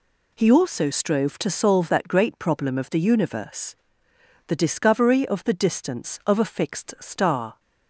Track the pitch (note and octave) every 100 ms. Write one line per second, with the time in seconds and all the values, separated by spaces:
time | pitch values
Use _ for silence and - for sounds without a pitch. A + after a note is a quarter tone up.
0 | _ _ _ - A3 C4+ F4+ - D3 -
1 | - D3 C#3 - G3+ - G#3+ F#3 E3+ E3
2 | - F3+ A3 - F3 D3+ C3+ C3 B2+ E3
3 | F#3 A#3 F3 A2 A2+ - - - _ _
4 | _ _ _ _ - D#3+ D#3+ - A3 A3
5 | A#3+ C4 C4+ G3 - F#3 - - - A#2+
6 | - - - G3+ G#3+ - D#3 - - -
7 | - - F#3+ C3+ A2+ - _ _